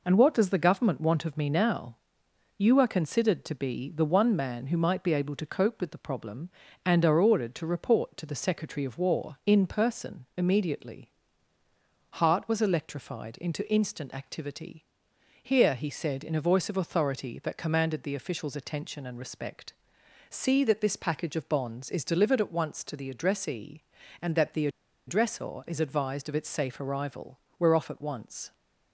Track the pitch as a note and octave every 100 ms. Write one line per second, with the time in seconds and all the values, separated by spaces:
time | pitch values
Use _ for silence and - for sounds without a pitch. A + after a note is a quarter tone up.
0 | F3+ F#3+ C#4 C4 F#3+ F3+ E3+ G3 A3+ C3+
1 | D#3 D#3+ E3 D3+ D3 D#3 A3+ F3 A#2+ -
2 | _ _ _ _ _ _ G3+ C4 B3+ F#3
3 | D#3 - A3+ D3+ - - C3+ B2 C3 D#3
4 | D#3 F#3 A#3+ F3+ C3 A#2+ C#3 E3 E3 F#3
5 | F3 D3 C#3 C#3+ D#3 - G3+ - - -
6 | - B2+ G#2+ A2 F3 _ - - F3 F3
7 | E3 D3+ G#3 F#3+ A#2+ - E3 E3+ - G#3+
8 | - - D3 C#3 - E3+ D#3 - C3+ A2+
9 | F3+ C3+ - - - G#3 F#3+ - A#3 -
10 | - - - - F3+ G3 F#3 C#3 A#2+ F#2
11 | - _ _ _ _ _ _ _ _ _
12 | _ - E3 F3+ - A3 G#3+ E3 - C#3+
13 | - A#2+ A2+ A2+ F3 - - G#3+ G#3 -
14 | C#3+ C3+ - - C#3+ - D#3+ D#3+ _ _
15 | _ _ _ _ - C4 F#3 B2 C#3+ -
16 | D#3 C3+ - D#3+ D#3 F#3 - F#3 E3+ F3
17 | D3 C3+ B2+ B2+ D#3+ - D#3+ D#3+ D#3+ D3+
18 | C#3+ C#3 - E3+ D3+ C#3 - D3 E3 -
19 | C3 A#2+ C3 - A#2 - - _ _ _
20 | _ - _ - - C4+ A#3+ G3+ G#3+ -
21 | - D#3 D#3+ D#3+ - D3 A#2+ A#2 - D#3+
22 | - E3+ G#3+ B3+ G#3 E3+ D#3 - - C3+
23 | C3+ B2 F3 G3+ - A#2 F#2 - _ _
24 | - - F3 D#3+ D3+ D#3+ D3 - _ _
25 | - F3+ A#3 - A#2 F#2+ - D3+ D3+ C#3+
26 | C3+ C#3+ D3+ D3 - - C3+ - C3+ C#3
27 | C#3+ - - - _ _ E3+ D#3+ - C3+
28 | D3 B2 G#2+ - - _ _ _ _